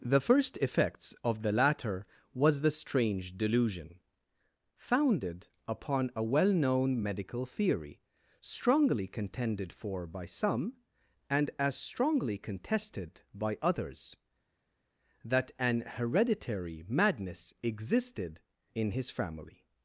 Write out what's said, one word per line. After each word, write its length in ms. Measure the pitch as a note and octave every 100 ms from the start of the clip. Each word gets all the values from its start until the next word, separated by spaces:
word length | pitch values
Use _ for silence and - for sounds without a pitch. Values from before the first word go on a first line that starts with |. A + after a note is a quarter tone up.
The 180 | B2 C3+
first 360 | - C#4 - -
effects 560 | C3 - F#2+ - - -
of 200 | B2 A2
the 80 | G#2+
latter 560 | G#2+ C#3 D3 A2+ F#2 - _ _
was 280 | B2+ D3 C#3+
the 100 | D3+
strange 680 | - - C3+ A2+ G2 F2+ F#2
delusion, 640 | G#2+ A#2+ A#2 F2+ D#2 F2 _ _ _ _ _ _ _
founded 720 | _ - B3+ D4 F3 F#2 F2 - _ -
upon 420 | A2+ - C3+ C3
a 80 | -
well 280 | A2+ C3+ G3
known 520 | F#3 C3 C3 C3+ B2+
medical 420 | G#2 G2 F#2+ A#2+
theory, 560 | B2+ - G3+ G2+ D2+ - _ _ _ _
strongly 680 | - - - D4 C#4+ B2 F#2+
contended 680 | - G#2 - A#2+ G#2 F2+
for 320 | - G#2 F#2+ E2+
by 180 | F2+
some, 540 | F2 - G#3 A#2+ F#3 - _ _ _ _ _
and 200 | C#3+ D3 -
as 160 | C#3 -
strongly 600 | - - C#4 D#4 C3+ G#2
contested 840 | - F#2+ - A3 - - E2+ - _
by 240 | G2+ G#2+ G#2+
others, 540 | E3 F3 D#2+ - - - _ _ _ _ _ _ _ _ _ _
that 280 | A#2 B2+ B2+ -
an 220 | B2 A#2
hereditary 1000 | - - A#2+ D3+ A#3+ G#3 - G2+ E2+ E2 F2
madness 680 | C3+ G#3 C3 F#2+ - - -
existed 760 | A#2+ G#2+ A2 A#3+ A#3+ - F2 D#2+ _ _ _
in 180 | A2+ G#2+
his 200 | G#2+ B2+
family. 560 | - F#2 D#2+ D#2+ - _ _